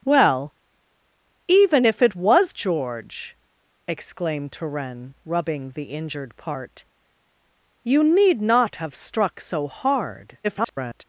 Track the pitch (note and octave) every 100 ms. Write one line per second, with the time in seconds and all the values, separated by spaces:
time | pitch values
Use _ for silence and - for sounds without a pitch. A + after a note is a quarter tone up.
0 | - C#4+ F3 C3 D3 _ _ _ _ _
1 | _ _ _ _ - F#4+ G4 C#4+ A#3+ G#3+
2 | A#3+ F3+ F#3 D4 F#4+ - G3 D#3+ B2+ A#2
3 | A2 - - _ _ _ _ _ - D#3+
4 | - - E3+ D3+ C#3+ - D#3+ D3 C3+ B2
5 | B2+ - D#3+ E3+ E3 D3+ C3 C#3 A#2+ D3
6 | D#3+ D3 C3 - - C#3 B2 - - _
7 | _ _ _ _ _ _ _ _ A#3 C#4+
8 | D#4 F4 G4+ B3 G#3+ A#3+ A#3 - D#3+ -
9 | - A3+ G3 - - E3+ C#3+ - C4 C#4
10 | C#3+ G#2+ - - G#3 - A3+ - B2 -